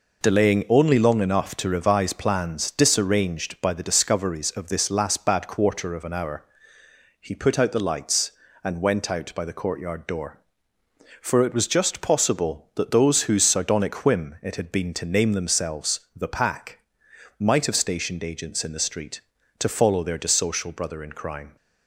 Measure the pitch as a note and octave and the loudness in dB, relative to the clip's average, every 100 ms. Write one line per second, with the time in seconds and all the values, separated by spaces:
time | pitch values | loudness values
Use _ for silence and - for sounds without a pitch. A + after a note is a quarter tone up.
0 | _ _ A2+ G2 G#2 G2+ - A#2+ D#3 B2+ | _ _ 2 6 6 4 4 4 6 6
1 | A#2 A2+ F#2 F#2+ - - F#2+ F2+ G2+ G2+ | 6 4 2 0 -2 -6 -2 0 2 2
2 | F#2 - G#2+ F#2+ E2+ D#2+ - - C#3 - | 0 -2 -2 -2 -4 -6 -6 2 2 4
3 | F#2+ G#2 F#2 E2 - - F#2 F2 F2+ - | 2 2 0 -4 -8 -4 -4 -2 -2 0
4 | - G#2 F#2+ D#2+ D#2 - E2+ F#2+ - G2+ | 2 0 0 -4 -6 -6 -4 -4 0 0
5 | G2+ - - F#2+ - - G#2 - F2+ E2+ | 0 0 0 0 -2 0 0 0 -8 -8
6 | E2 F2 D#2+ D2 _ _ - - - _ | -6 -6 -6 -8 _ _ -20 -20 -20 _
7 | _ _ - - C3+ C3 B2 A2+ F#2+ D2+ | _ _ -12 0 0 2 0 0 -2 -4
8 | - - - _ _ _ F#2+ E2+ F#2+ G2+ | -2 -2 -2 _ _ _ -6 0 0 0
9 | - F2 D2 - E2+ - G2 E2 F2 E2 | -2 -6 -6 -8 -8 -4 -4 -4 -6 -8
10 | D#2+ E2+ C#2+ - _ _ _ _ _ _ | -6 -6 -6 -14 _ _ _ _ _ _
11 | - - - B2 B2 A#2+ G#2+ E3+ F#3+ - | -20 -14 2 4 4 2 2 2 0 -2
12 | - D3+ - F#2+ E2+ D#2 _ - - A#2 | 2 2 2 0 -2 -4 _ -6 2 4
13 | C#3 C#3+ - G#2 - G2 F2+ G#2+ G2 - | 6 4 2 2 4 2 2 2 2 0
14 | C#3+ G#2 D2 D#2 G2 - E2+ G2 F2 E2+ | 2 2 -4 -10 -10 -8 -4 -2 -2 -6
15 | E2+ G2 A2+ G2+ F2 - E2+ D2+ - - | 0 2 2 0 0 -2 -2 -4 -4 -6
16 | _ - F2 - A#2 - - - _ _ | _ -8 -6 -2 -2 -2 -14 -20 _ _
17 | _ - - _ G#2 C#3+ C#3+ - - F2 | _ -20 -20 _ 2 2 2 -2 -2 -4
18 | - F2 E2 E2 D#2+ - E2+ D#2 - E2+ | -6 -6 -8 -8 -8 -6 -6 -4 -6 -6
19 | D2+ - _ _ _ _ - - A2 F#2+ | -12 -14 _ _ _ _ -4 4 4 4
20 | E2+ D#2+ - - F2 - F2 D#2+ E2 D#2+ | -2 -4 0 0 0 -6 -8 -8 -8 -8
21 | D2+ - E2+ D2 D2 _ _ _ | -12 -10 -10 -10 -12 _ _ _